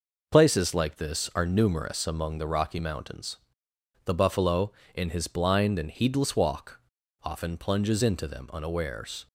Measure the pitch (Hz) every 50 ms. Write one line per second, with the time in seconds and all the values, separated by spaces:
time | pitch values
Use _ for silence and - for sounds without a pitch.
0 | _ _ _ _ _ _ - 156 160 147 - 104 90 - - 87 78 76 - -
1 | 82 73 82 - - - - 87 87 87 90 104 113 104 85 78 - - - -
2 | - 85 80 80 78 78 78 78 78 76 80 78 76 - - - 82 78 76 64
3 | - - - - - - - _ _ _ _ _ _ _ _ _ _ _ _ _
4 | _ - 92 82 98 92 - 104 92 87 87 90 101 104 _ - - - - -
5 | 92 87 85 87 82 - _ 90 87 92 95 101 104 104 104 82 76 90 - -
6 | 113 127 131 135 139 - - 117 90 76 69 - - - - - _ _ _ _
7 | _ _ _ _ - - 80 - - 85 85 82 - - 98 101 101 107 113 101
8 | 123 117 92 - - 76 67 62 67 - - 82 76 82 85 85 80 71 58 53
9 | 60 - - - - _